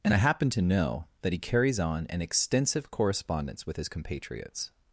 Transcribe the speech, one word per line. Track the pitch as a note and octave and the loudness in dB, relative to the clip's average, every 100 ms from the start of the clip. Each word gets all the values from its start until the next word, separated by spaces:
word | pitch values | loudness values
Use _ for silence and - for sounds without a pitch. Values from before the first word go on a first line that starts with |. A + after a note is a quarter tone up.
And | G#3+ | 4
I | G2 | 4
happen | C3+ D#3+ C3+ | 4 4 0
to | A#2 | 2
know | F2+ F#2+ D2 B1 - _ | 4 4 2 -2 -8 _
that | - | -4
he | E2+ | -2
carries | - A#2+ C3+ A2+ | 0 2 4 2
on | E2 D#2+ - | 0 -2 -4
an | F2 | -4
extensive | E2+ - - B2+ C#3 D3+ - | -2 -2 0 0 2 -2 -6
correspondence | - G#2 G2 - D#2+ C#2 - - | 0 0 0 -2 -4 -4 -8 -8
with | D#2+ | -6
his | D2+ | -6
compatriots. | D#2+ D2+ C#2+ - - - - - _ _ | -8 -6 -8 -8 -12 -12 -12 -12 _ _